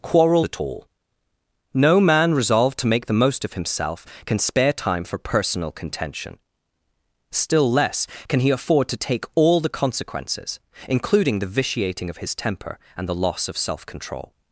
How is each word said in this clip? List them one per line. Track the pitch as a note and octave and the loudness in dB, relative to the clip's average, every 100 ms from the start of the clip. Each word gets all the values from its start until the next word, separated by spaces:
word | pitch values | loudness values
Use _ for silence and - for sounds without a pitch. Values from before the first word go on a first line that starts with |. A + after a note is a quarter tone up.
Quarrel | - E3+ E3 E3+ | 4 4 6 4
at | D#3 - | 2 -4
all. | C#2 A1+ _ _ _ _ _ _ _ _ _ | -6 -8 _ _ _ _ _ _ _ _ _
No | B2+ C#3+ F#3+ | 2 4 6
man | F#3+ D#3 E3+ | 6 4 4
resolved | D3 A#2 A2+ B2+ - | 2 4 4 2 0
to | A#2 | 0
make | A#2 - | 0 2
the | |
most | G#2+ C3 - | 2 2 0
of | G#2 | -6
himself | F#2+ E2 - D#2 E2+ - - - | -6 -6 -4 -4 -6 -12 -18 -4
can | G#2+ | -2
spare | - - C3+ | 0 2 2
time | - G#2 F2 | 0 -2 -2
for | F2 - | -2 -8
personal | - A2 - F#2 D#2+ | -2 -2 0 -4 -6
contention. | - D#2+ - D#2 - - G1+ _ _ _ _ _ _ _ _ _ | -6 -10 -6 -8 -8 -14 -16 _ _ _ _ _ _ _ _ _
Still | - - D#3+ B2+ | -6 0 2 4
less | B2+ C3+ - - - - | 2 0 -2 -8 -12 -2
can | C3+ | 0
he | C3+ | 2
afford | C3 - D#3 C3 | 0 2 2 2
to | A#2+ | -4
take | - A#2+ - | -4 -4 0
all | - D#3 F3 | 2 4 4
the | D#3 | 0
consequences, | - C3+ - - C#2+ - - - - _ - - | -2 -2 -2 -8 -8 -8 -8 -8 -14 _ -20 -2
including | B2+ - G#3 D#3 G2+ | -2 2 2 4 0
the | F#2+ | -2
vitiating | G#2+ B2+ - F#2+ - F2 | -2 -2 -2 -4 -4 -8
of | - | -8
his | F#2+ | -8
temper | - A2+ F#2+ - - _ | -6 -6 -6 -10 -14 _
and | - F2+ | -8 -4
the | F2 | 0
loss | F2 - - | -2 -2 -8
of | - | -6
self | - D#2+ - | -6 -6 -10
control. | D2 - C2 - _ _ | -14 -10 -10 -12 _ _